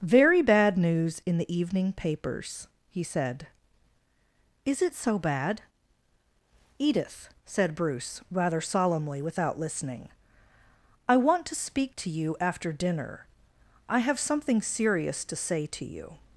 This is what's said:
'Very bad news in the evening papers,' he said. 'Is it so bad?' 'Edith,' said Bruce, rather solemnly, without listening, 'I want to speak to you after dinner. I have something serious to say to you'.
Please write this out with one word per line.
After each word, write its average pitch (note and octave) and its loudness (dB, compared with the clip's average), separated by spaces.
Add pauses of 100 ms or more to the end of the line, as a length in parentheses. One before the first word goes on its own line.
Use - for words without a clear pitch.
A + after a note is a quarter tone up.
'Very C#4 8
bad G#3 6
news E3 2
in F3 2
the E3+ -2
evening F#3 0
papers,' - -6 (220)
he F3 -6
said. C#3 -4 (1160)
'Is C4+ 0
it F4+ 0
so G#3+ 0
bad?' D#3 -2 (1160)
'Edith,' C4+ -2 (160)
said F3 0
Bruce, D3+ -4
rather F3 0
solemnly, D#3 0
without D#3+ -2
listening, C#3+ -8 (1000)
'I B3 6
want D#4 4
to - -10
speak - -4
to - -8
you D#3+ -2
after F3 -2
dinner. E3 -4 (640)
I A#3 2
have B3 0
something C#4 0
serious F3 -2
to - -8
say D#3 -4
to - -10
you'. A#2 -12 (180)